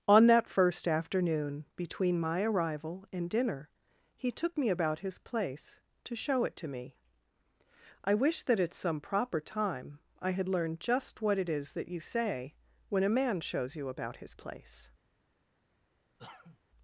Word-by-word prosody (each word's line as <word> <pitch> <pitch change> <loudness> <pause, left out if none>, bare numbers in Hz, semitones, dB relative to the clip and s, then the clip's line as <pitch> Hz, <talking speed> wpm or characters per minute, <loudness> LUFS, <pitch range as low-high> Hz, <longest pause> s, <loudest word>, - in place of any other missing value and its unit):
On 215 +3 +11
that 235 0 +7
first 180 -2 +3
afternoon, 155 -3 0
between 180 0 0
my 165 +2 0
arrival 170 -3 -1
and 175 -1 -3
dinner, 215 - -1 0.5
he 250 -2 -2
took 340 +5 -3
me 265 -6 +2
about 160 -4 +1
his 190 -2 -5
place, 190 - -5 0.3
to 240 - -5
show 255 +1 +1
it - - -2
to 165 - -4
me. 125 -3 -8 1.1
I 200 +1 +4
wish 295 +9 +2
that 240 -5 +3
at 175 -2 +1
some 165 -4 -1
proper 200 +2 -1
time 155 -5 -4 0.2
I 185 - 0
had 185 0 -1
learned 165 -3 0
just 245 +2 -1
what 210 -2 +3
it 185 -2 -1
is 145 -3 -3
that - - -5
you 175 0 -5
say 160 - -3 0.3
when 195 -1 +2
a 195 - +3
man 235 -5 +2
shows 130 -1 -3
you 140 -4 -5
about 130 - -6
his - - -10
place. 65 0 -13
180 Hz, 160 wpm, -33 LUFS, 155-215 Hz, 1.1 s, On